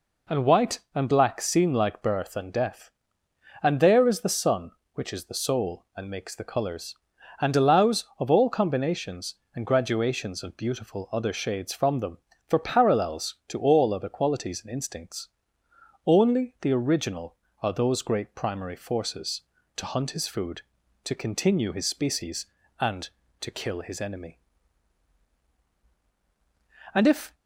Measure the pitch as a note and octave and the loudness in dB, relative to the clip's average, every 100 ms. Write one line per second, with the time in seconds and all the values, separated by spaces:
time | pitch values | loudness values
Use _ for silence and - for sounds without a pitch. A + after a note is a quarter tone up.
0 | _ _ - D3+ B2+ F3 A#3+ - _ C#3+ | _ _ -4 0 6 6 4 -4 _ -4
1 | C3 C#3 B2+ - - E3+ F3+ B2 G#2 - | 2 4 4 2 0 2 4 2 0 0
2 | A2+ G2+ F2+ G#2 F#2 A#2 A#2+ - - _ | -2 -2 -4 -8 -6 -2 -4 -6 -20 _
3 | _ _ _ _ - - D3 C#3+ E3 A3+ | _ _ _ _ -20 -2 0 6 6 8
4 | B3 A3 - - D#3 G2+ E2+ _ _ - | 4 2 -2 0 0 0 -4 _ _ -10
5 | B2+ F#2+ - F#2 - C3 F#2+ F2 _ - | -8 -8 -8 -6 -2 0 -2 -6 _ -14
6 | G2 G2 - - - B2 G2 E2+ - - | -10 -10 -12 -14 -4 -4 -4 -6 -12 -18
7 | _ _ - - C#3+ C#3 C3+ E3 A3 A3+ | _ _ -20 -4 0 4 6 6 4 0
8 | - - B2+ E3 B3 - F#3+ C3+ C#3 E3+ | -6 -8 2 4 4 2 0 0 -2 -4
9 | - F2+ - - _ - A2 C3 A#2+ A2+ | -8 -10 -12 -14 _ -10 2 2 2 0
10 | A#2 B2+ G#2 F2+ F#2 - A2 B2 G#2+ G2 | 0 -2 -8 -10 -12 -6 -4 -4 -8 -10
11 | F#2 A2+ A2 - - G2 F#2 - C#3 C#3 | -6 -2 -2 -4 -4 -4 -6 -2 0 0
12 | G2 E2+ _ _ _ A#3 - A#3+ A#3 B2+ | -4 -8 _ _ _ 0 2 4 4 4
13 | E2+ D#2+ - - _ A2 C3 D#3 B2 G2 | 0 -6 -10 -12 _ -2 4 6 4 0
14 | G2 - C#3+ C#3+ - F2 A2 B2+ - E2+ | -6 -2 -2 0 -6 -8 -8 -10 -8 -12
15 | E2 - - _ _ _ _ _ _ _ | -12 -16 -16 _ _ _ _ _ _ _
16 | - E3+ A#3 B3 B3 _ C#3+ B2 B2 D#3+ | 4 4 4 2 -2 _ 0 0 2 0
17 | A2 F2+ E2+ _ _ _ G#2+ G2 B2 B2+ | -2 -6 -12 _ _ _ -4 0 0 0
18 | - G#2+ G#2 - A2 G2 F#2 F2 - A#2+ | -2 -4 -4 -6 -6 -6 -8 -10 -6 -4
19 | G#2 F2+ D#2 - _ _ _ - - C3 | -4 -8 -10 -10 _ _ _ -12 -6 -4
20 | C3+ E3 - - F2 E2 _ _ _ _ | -4 -6 -6 -6 -6 -10 _ _ _ _
21 | - B2 A2+ G#2 F#3 F#3+ G#2 F2+ - - | -10 -6 -6 0 0 2 0 -2 -6 -4
22 | C#3+ - E2+ E2 - _ _ _ A#2+ G2 | -4 -4 -8 -10 -12 _ _ _ -4 -4
23 | - _ _ _ - - A#2 F2 - F#2+ | -12 _ _ _ -12 -8 -6 -6 -8 -8
24 | G2+ F#2+ E2+ _ _ _ _ _ _ _ | -8 -8 -14 _ _ _ _ _ _ _
25 | _ _ _ _ _ _ _ _ _ _ | _ _ _ _ _ _ _ _ _ _
26 | _ _ _ _ _ _ _ - - F#3+ | _ _ _ _ _ _ _ -20 -2 4
27 | A3+ D4 - _ | 4 4 -2 _